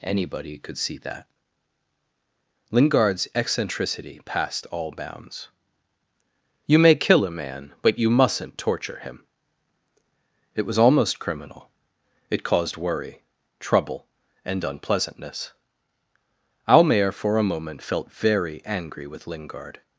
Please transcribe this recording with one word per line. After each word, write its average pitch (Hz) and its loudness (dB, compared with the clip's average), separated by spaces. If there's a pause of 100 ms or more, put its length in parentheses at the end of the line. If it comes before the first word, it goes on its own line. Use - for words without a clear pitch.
Anybody 76 -4
could - -12
see - -6
that. - -10 (1400)
Lingard's 117 4
eccentricity 95 -4
passed - -4
all 80 -6
bounds. - -14 (1160)
You 151 6
may 165 8
kill 147 4
a 87 -6
man, 71 -8
but 113 4
you 113 4
mustn't 120 2
torture - -4
him. 64 -12 (1300)
It 107 -2
was 107 0
almost 123 4
criminal. 73 -8 (600)
It - -2
caused 85 0
worry, 80 -6 (380)
trouble, 76 0 (400)
and 95 -4
unpleasantness.... 73 -6 (1160)
Almayer 113 6
for 107 0
a 110 4
moment 80 -2
felt - -4
very 92 0
angry 80 -8
with 76 -14
Lingard. 76 -10 (180)